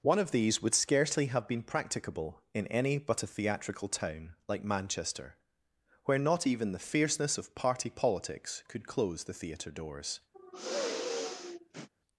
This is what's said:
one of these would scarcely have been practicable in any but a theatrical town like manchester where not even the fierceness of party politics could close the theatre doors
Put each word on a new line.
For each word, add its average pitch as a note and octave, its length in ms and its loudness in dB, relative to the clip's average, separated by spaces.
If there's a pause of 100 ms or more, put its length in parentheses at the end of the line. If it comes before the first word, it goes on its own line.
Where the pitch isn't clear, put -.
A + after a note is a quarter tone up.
one D#3+ 160 6
of G3 140 2
these A2 320 4
would A2 100 4
scarcely D3 540 4
have A#2+ 200 0
been A#2 140 0
practicable F2 800 -4 (140)
in G#2 120 2
any C3+ 300 2
but C#3 240 0
a G#2+ 60 -4
theatrical G#2 600 0
town D#2+ 480 -4 (120)
like G#2 160 -2
manchester F#2+ 760 -4 (680)
where C#3 120 4
not D3+ 300 4
even A#2 240 2
the F#2 80 -6
fierceness D3+ 580 2
of - 160 -8
party B2 380 0
politics - 760 -2
could - 200 -8
close F#2 380 0
the F#2 80 -8
theatre E2 360 -8
doors D2+ 520 -8 (2000)